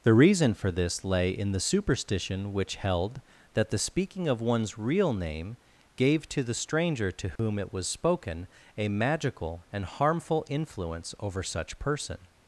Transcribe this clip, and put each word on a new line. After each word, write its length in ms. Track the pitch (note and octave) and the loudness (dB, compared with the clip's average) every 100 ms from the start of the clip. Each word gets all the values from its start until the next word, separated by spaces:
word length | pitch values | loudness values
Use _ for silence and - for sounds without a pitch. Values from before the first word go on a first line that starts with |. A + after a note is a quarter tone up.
The 120 | A#2+ | 8
reason 400 | A2+ E3 G3 C#3 | 10 8 8 2
for 160 | G2+ G2 | 2 -2
this 340 | F2 F2 - | 0 0 -2
lay 240 | G2 F#2 F2+ | 0 2 2
in 220 | F#2+ G2+ | 0 -2
the 80 | F#2+ | 0
superstition 920 | - G3 G3+ C3 - G2 - F#2+ G2+ | 0 0 2 -2 0 -4 -2 -6 -4
which 240 | G2 F#2 - | -2 -4 -2
held 440 | G2 F2 G2 B2+ - - - | 0 0 -2 -6 -16 -20 -6
that 160 | - G#2+ | -2 0
the 80 | G#2+ | 0
speaking 500 | - - F#3+ F#3+ E3 | -2 -2 -4 -4 -2
of 140 | A#2 | 0
one's 340 | A#2 A#2 G#2+ | 2 0 0
real 380 | - A2 F#3 F#3 | -4 -2 2 2
name 440 | G#2 E2+ D#2 F2+ A#2+ _ _ _ - | 0 -4 -6 -8 -12 _ _ _ 0
gave 320 | C3 D#3 - | 2 2 0
to 140 | - | -4
the 120 | A#2+ | -2
stranger 560 | A#2+ - D#3 E3+ C3 G2 | -4 -2 0 0 0 -2
to 180 | - F#2+ | -2 -6
whom 280 | - A2+ G#2 | -2 -2 -2
it 140 | F#2 | -4
was 160 | G2 F2+ | -6 -6
spoken 580 | - D#3+ F3 - E2 F2+ - - - | 0 0 0 -2 -8 -10 -16 -16 -4
a 100 | G#2 | -2
magical 760 | G2+ A#2+ D#3 C#3+ - D#2+ E2+ - | 2 0 0 -2 -4 -8 -8 -8
and 120 | G2+ | -8
harmful 600 | F#2 - D3 E3 - D#3+ - | -8 0 0 0 -2 -2 -2
influence 680 | C#3+ D#3 - E2+ E2 - - | -4 -4 -6 -6 -6 -10 -8
over 240 | G#2 F#2+ | -6 -4
such 380 | F2 E2+ D#2+ - | -4 -6 -6 -6
person. 380 | C#3 D3 - - - _ | -4 -4 -6 -12 -14 _